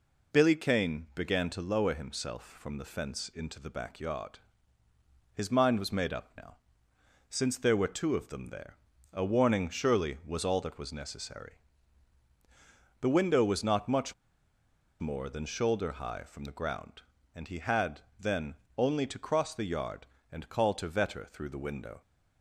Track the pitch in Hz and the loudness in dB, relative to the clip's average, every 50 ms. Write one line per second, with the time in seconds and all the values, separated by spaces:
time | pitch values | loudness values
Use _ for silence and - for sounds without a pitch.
0 | _ _ _ _ _ _ - 147 156 165 160 156 - 147 127 110 98 85 78 76 | _ _ _ _ _ _ 6 6 6 6 4 2 2 2 4 4 4 2 -2 -4
1 | 82 - - - 87 80 98 92 90 85 - 98 87 90 107 110 104 92 76 78 | -8 -10 -6 -6 0 2 2 2 2 0 -4 -6 -2 0 0 2 2 2 0 -2
2 | 71 65 - - - 65 58 62 - - - - - 76 73 69 69 - - 90 | -6 -8 -8 -8 -6 -6 -8 -10 -12 -18 -20 -12 -10 -8 -8 -8 -8 -8 -6 -6
3 | 80 69 - - - - _ 82 80 78 - - 69 78 - 69 60 - - - | -6 -6 -6 -8 -10 -10 _ -8 -8 -8 -8 -10 -12 -10 -8 -8 -8 -8 -10 -8
4 | 80 80 76 64 50 50 - - _ _ _ _ _ _ _ _ _ _ _ _ | -6 -6 -4 -6 -8 -10 -14 -20 _ _ _ _ _ _ _ _ _ _ _ _
5 | _ _ _ - _ _ _ - 104 95 123 127 131 127 120 104 98 87 98 98 | _ _ _ -20 _ _ _ -6 -4 0 4 4 6 6 4 2 0 0 0 0
6 | 87 80 78 60 - _ _ - 50 - - _ _ _ _ _ _ _ _ _ | 0 0 -2 -6 -8 _ _ -20 -20 -20 -20 _ _ _ _ _ _ _ _ _
7 | _ _ _ _ _ _ - - 135 127 123 - - 123 113 101 95 90 - - | _ _ _ _ _ _ -4 0 0 0 0 2 4 4 6 6 4 2 0 -2
8 | - 160 127 87 - - - 65 64 60 - - - - - _ _ _ _ _ | 0 0 0 0 -2 -4 -10 -10 -10 -10 -10 -12 -12 -14 -20 _ _ _ _ _
9 | - _ - 95 95 95 110 123 127 120 110 98 90 82 - - - 131 120 101 | -20 _ -2 -2 0 4 6 6 6 6 6 4 2 -2 -2 0 4 4 4 4
10 | 85 76 67 76 82 78 82 82 85 92 92 92 85 85 - - 73 69 71 73 | 4 0 -2 -6 -8 -6 -4 -2 2 2 2 2 0 -2 -8 -8 -10 -8 -8 -10
11 | 69 - - - - - - - 50 50 - _ _ _ _ _ _ _ _ _ | -10 -10 -10 -10 -12 -12 -12 -14 -14 -16 -18 _ _ _ _ _ _ _ _ _
12 | _ _ _ _ _ _ _ _ _ _ - - - - - _ _ _ _ _ | _ _ _ _ _ _ _ _ _ _ -20 -20 -20 -20 -20 _ _ _ _ _
13 | - 131 135 175 196 185 156 135 113 101 98 87 - 107 107 104 - - 131 135 | 2 4 4 4 6 6 6 6 6 6 4 2 4 2 2 2 2 2 2 2
14 | 127 - - _ _ _ _ _ _ _ _ _ _ _ _ _ _ _ _ _ | 0 -2 -12 _ _ _ _ _ _ _ _ _ _ _ _ _ _ _ _ _
15 | 82 76 71 67 67 67 69 76 78 78 - - 120 117 113 101 98 80 69 69 | -4 -4 -4 -4 -6 -6 -6 -6 -8 -6 -4 -2 0 0 2 0 -2 -6 -6 -6
16 | 67 60 57 50 50 - - - 71 71 71 - 82 78 67 - 50 - _ - | -8 -8 -8 -8 -12 -14 -14 -12 -12 -12 -8 -4 -4 -4 -4 -6 -10 -16 _ -20
17 | _ _ _ _ _ _ _ 87 80 - 92 82 - - 117 113 98 80 73 - | _ _ _ _ _ _ _ -14 -12 -10 -10 -8 -2 0 0 0 0 -2 -4 -12
18 | - _ _ - - 104 101 87 78 71 73 _ _ _ _ - 123 135 151 151 | -20 _ _ -6 -2 -2 -2 -2 -2 -6 -10 _ _ _ _ 0 0 2 2 0
19 | 139 131 - - - - 156 160 147 - - - 110 90 82 76 65 60 50 50 | -2 -4 -6 -12 -4 0 0 0 0 -2 -6 -6 -4 -2 -2 -2 -2 -4 -8 -12
20 | - _ _ _ _ _ - 82 76 _ - 120 113 107 98 - 95 85 80 104 | -16 _ _ _ _ _ -12 -12 -12 _ 0 2 4 4 2 0 -6 -2 2 2
21 | 101 87 - 69 - - - - 76 71 67 69 67 73 73 67 52 55 - - | 0 0 0 -12 -12 -14 -10 -8 -8 -6 -6 -6 -6 -4 -6 -6 -8 -10 -14 -14
22 | _ _ _ _ _ _ _ _ | _ _ _ _ _ _ _ _